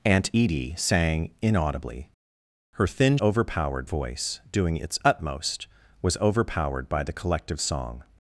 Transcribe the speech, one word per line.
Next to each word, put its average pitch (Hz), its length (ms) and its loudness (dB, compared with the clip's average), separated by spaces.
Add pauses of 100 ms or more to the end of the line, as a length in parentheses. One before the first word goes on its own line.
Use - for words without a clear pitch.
Aunt 95 300 4
Edie 80 440 2
sang 82 540 2 (100)
inaudibly, 73 680 0 (680)
her 98 80 4
thin 135 320 4
overpowered 80 720 0
voice, 65 560 -6 (100)
doing 85 260 2
its - 280 -6
utmost, 73 640 -2 (340)
was 90 160 2
overpowered 82 720 0
by 73 140 0
the 80 80 -4
collective 80 480 -4
song. 64 420 -6 (220)